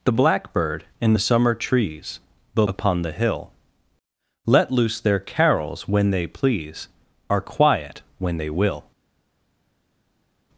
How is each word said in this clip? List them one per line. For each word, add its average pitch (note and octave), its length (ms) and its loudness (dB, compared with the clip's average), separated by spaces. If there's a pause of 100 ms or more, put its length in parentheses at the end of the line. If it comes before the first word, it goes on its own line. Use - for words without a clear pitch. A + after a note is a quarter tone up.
The A#2+ 200 2
Blackbird F2 600 -2 (140)
in A2+ 140 2
the G#2+ 80 4
summer A#2+ 360 2
trees, G2 680 -4 (340)
The G#2+ 140 2
Upon F#2+ 340 -2
the E2 100 -4
hill, F2 380 -4 (960)
Let C#3 240 4
loose A#2+ 300 0
their G2+ 180 2
carols F#2+ 720 -2
when G2+ 240 2
they F2 160 -2
please, E2 640 -4 (380)
Are G2+ 140 0
quiet G#2 640 0 (160)
when F2 180 -2
they D#2 140 -4
will. E2 340 -2 (1700)